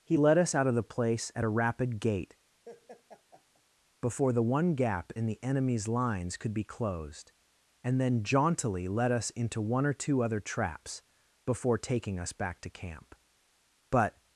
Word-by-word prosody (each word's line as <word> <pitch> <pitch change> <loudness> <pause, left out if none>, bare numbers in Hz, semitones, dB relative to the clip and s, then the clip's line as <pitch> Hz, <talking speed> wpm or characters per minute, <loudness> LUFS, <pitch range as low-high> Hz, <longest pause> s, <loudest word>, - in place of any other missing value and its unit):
He 165 - +2
led 150 +2 +7
us 175 -2 +4
out 135 -1 +4
of 125 - +3
the 120 - +2
place 115 +2 -1
at 120 -1 -1
a - - +2
rapid 115 +1 0
gait, 105 -7 -2 1.7
before 125 +2 +1
the 120 -1 +3
one 145 +9 +2
gap 115 - -1
in 115 0 -2
the 110 -1 -5
enemy's 130 -4 0
lines 110 -7 -1
could 115 - -5
be 110 0 -2
closed, 85 -9 -7 0.5
and 130 +1 +1
then 125 -3 +2
jauntily 130 - +2
led 120 +6 +1
us 120 -4 0
into 115 -2 -4
one 125 +6 +1
or 145 - +2
two 130 -1 +1
other 110 -2 -1
traps, 100 - -5 0.4
before 125 -2 +1
taking 110 -7 -3
us 85 - -5
back - - -6
to - - -10
camp. 80 -4 -14 0.7
But - - +2
120 Hz, 165 wpm, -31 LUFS, 105-130 Hz, 1.7 s, led